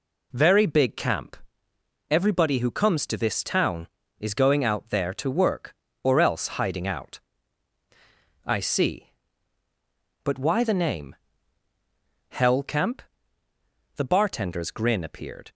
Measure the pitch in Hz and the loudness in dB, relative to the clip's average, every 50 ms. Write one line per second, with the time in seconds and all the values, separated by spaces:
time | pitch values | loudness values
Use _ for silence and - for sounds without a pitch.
0 | _ _ _ _ _ _ - 120 147 170 190 208 214 170 - 151 135 113 - - | _ _ _ _ _ _ 0 2 4 6 6 6 4 4 4 4 2 2 0 -4
1 | - 131 107 76 - - - - - - _ _ _ _ _ _ _ _ _ _ | -2 -2 -2 -2 -4 -10 -18 -20 -20 -20 _ _ _ _ _ _ _ _ _ _
2 | _ _ 143 170 180 208 185 175 165 143 143 123 120 120 - - 196 214 180 151 | _ _ 0 2 2 2 2 2 2 2 2 0 0 -2 0 0 2 2 2 0
3 | - - 117 98 117 110 - - - - - 190 175 113 87 82 85 - _ _ | -2 -4 -4 -2 -2 -2 -2 -4 -8 -2 -2 0 0 0 -2 -4 -8 -12 _ _
4 | _ _ _ _ 107 107 104 - 131 135 143 147 135 113 107 104 _ _ - 101 | _ _ _ _ -8 -6 0 2 2 2 2 2 2 0 -2 -2 _ _ -2 -2
5 | 90 87 95 - - 135 131 165 190 120 76 - - - - _ _ _ _ _ | -2 -2 -4 -4 -4 -4 0 2 0 0 0 -2 -10 -20 -20 _ _ _ _ _
6 | - 131 131 147 170 127 82 - - - - - 120 98 82 90 87 98 90 71 | 0 2 4 4 4 2 0 -2 -8 -8 -4 -4 -4 -2 -2 -4 -4 -4 -4 -6
7 | - _ - - _ _ _ _ _ _ _ _ _ _ _ _ _ _ _ _ | -8 _ -20 -20 _ _ _ _ _ _ _ _ _ _ _ _ _ _ _ _
8 | _ _ _ _ _ _ _ _ _ - 117 104 - - - - 175 107 73 - | _ _ _ _ _ _ _ _ _ -4 -4 -2 -2 -4 0 0 0 0 -2 -6
9 | - _ _ _ _ _ _ _ _ _ _ _ _ _ _ _ _ _ _ _ | -16 _ _ _ _ _ _ _ _ _ _ _ _ _ _ _ _ _ _ _
10 | _ _ _ _ _ 143 135 131 131 151 180 226 240 220 208 185 175 151 98 78 | _ _ _ _ _ -4 -2 0 0 0 0 2 0 0 0 0 0 0 -2 -4
11 | 71 65 - _ _ _ _ _ _ _ _ _ _ _ _ _ _ _ _ _ | -8 -12 -16 _ _ _ _ _ _ _ _ _ _ _ _ _ _ _ _ _
12 | _ _ _ _ _ _ - - 127 123 127 139 139 - - 147 165 214 254 - | _ _ _ _ _ _ -2 2 2 4 4 2 0 -2 -2 -2 -2 -2 -4 -8
13 | - _ _ _ _ _ _ _ _ _ _ _ _ _ _ _ _ _ _ - | -16 _ _ _ _ _ _ _ _ _ _ _ _ _ _ _ _ _ _ -6
14 | 135 127 175 196 214 196 - - 104 90 85 87 82 - _ - 107 120 117 95 | -2 2 2 2 2 0 -2 -4 -4 -4 -4 -4 -6 -6 _ -2 0 0 0 0
15 | 82 80 - - 80 67 55 50 - - _ | -2 -8 -10 -10 -12 -12 -12 -14 -18 -20 _